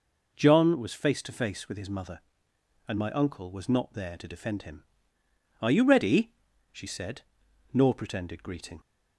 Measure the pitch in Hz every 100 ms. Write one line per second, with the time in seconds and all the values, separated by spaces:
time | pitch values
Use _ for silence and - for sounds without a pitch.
0 | _ _ _ - 147 156 165 160 107 -
1 | 147 - - - 113 90 - 104 95 98
2 | 92 80 _ _ _ _ _ _ - 104
3 | 107 143 143 - 90 95 90 127 - 107
4 | 90 85 87 87 117 104 85 78 _ _
5 | _ _ _ _ _ _ 233 170 262 269
6 | 98 156 226 _ _ _ _ - - -
7 | 95 113 _ _ _ _ _ 120 135 -
8 | 110 98 87 85 - 85 - 82 _ _
9 | _